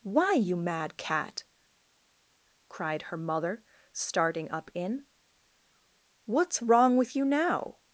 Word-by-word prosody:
'Why, 315 - +3
you 205 - +2
mad 170 -3 -4
cat!' - - -3 1.3
cried 155 +1 -5
her 175 - -5
mother, 165 +6 -3 0.3
starting 165 -1 -1
up 160 +1 -7
in. 200 +11 -5 1.2
'What's 315 +7 +1
wrong 240 +2 +7
with 255 -1 +2
you 275 0 +1
now? 300 +5 0
210 Hz, 115 wpm, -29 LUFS, 165-270 Hz, 1.3 s, wrong